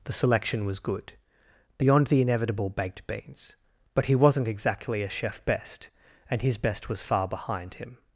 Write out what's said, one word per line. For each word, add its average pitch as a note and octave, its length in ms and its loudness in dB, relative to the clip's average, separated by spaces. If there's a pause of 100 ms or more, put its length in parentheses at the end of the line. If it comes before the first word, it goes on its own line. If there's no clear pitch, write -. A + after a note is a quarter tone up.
The - 100 -4
selection A#2 520 2
was G2 140 -4
good, - 340 -6 (640)
beyond C3+ 300 6
the C#3 140 6
inevitable A2+ 480 0
baked F#2+ 380 -6
beans; - 480 -10 (380)
but C3 120 2
he C3+ 100 4
wasn't C3+ 320 6
exactly G#2 560 -2
a G2 60 -4
chef - 360 -6
best, - 440 -4 (400)
and A2+ 120 -2
his B2 160 0
best - 320 -4
was G#2+ 120 -4
far F#2+ 260 0
behind F#2+ 480 -6
him. A#2+ 220 -14 (180)